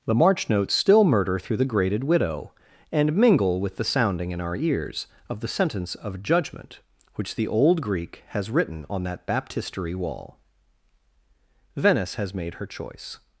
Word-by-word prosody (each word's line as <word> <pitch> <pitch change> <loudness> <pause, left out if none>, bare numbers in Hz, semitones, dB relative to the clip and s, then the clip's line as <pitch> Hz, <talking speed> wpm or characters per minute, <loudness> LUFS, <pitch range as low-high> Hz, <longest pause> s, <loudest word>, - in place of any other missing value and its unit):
The 110 - +1
march 185 +8 +4
notes 100 -3 +1
still 210 +2 +7
murder 100 - +3
through 105 +4 -4
the 130 - +2
grated 105 -2 0
widow, 135 - 0 0.4
and 150 0 +2
mingle 145 - +5
with 95 -1 -4
the - - -1
sounding 100 -8 0
in 90 0 -5
our 85 0 -4
ears 155 -1 -2 0.2
of - - -6
the 115 - -5
sentence 105 - -2
of 95 -2 -9
judgment, 170 +5 -1 0.4
which - - -5
the 110 - -1
old 160 +10 +4
Greek 95 - -5
has 100 +1 -4
written 80 -8 -1
on 95 -2 -4
that 90 0 -7
Baptistery 90 -2 -4
wall. 90 -1 -7 1.4
Venice 90 -1 +2
has 100 -3 -4
made 85 -3 -6
her - - -8
choice. - - -11
105 Hz, 165 wpm, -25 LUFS, 90-145 Hz, 1.4 s, still